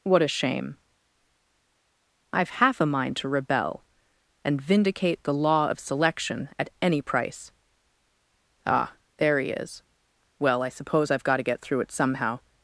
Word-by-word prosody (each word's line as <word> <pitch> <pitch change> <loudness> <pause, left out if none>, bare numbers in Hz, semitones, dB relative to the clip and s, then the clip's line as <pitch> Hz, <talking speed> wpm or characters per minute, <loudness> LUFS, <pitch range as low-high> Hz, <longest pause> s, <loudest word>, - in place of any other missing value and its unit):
What 185 -3 +6
a - - +2
shame! 65 - -2 1.6
I've 180 - +2
half 250 -4 +4
a 160 - +4
mind 135 -3 -1
to 135 - -3
rebel, 135 -1 -1 0.6
and 145 0 0
vindicate 190 +2 +2
the 145 - 0
Law 155 +1 +3
of - - -3
Selection 155 -1 -1
at - - -3
any 155 -6 +2
price. - - -3 1.1
Ah, - - +1 0.2
there 145 -2 +4
he 130 - -2
is. - - -7 0.6
Well, 130 -3 +2
I 130 - -2
suppose 150 +2 0
I've 135 -3 +1
got 130 -1 +3
to 130 - -3
get 120 0 -1
through 135 -4 -2
it - - -8
somehow." 130 -2 0
145 Hz, 150 wpm, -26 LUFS, 130-160 Hz, 1.6 s, What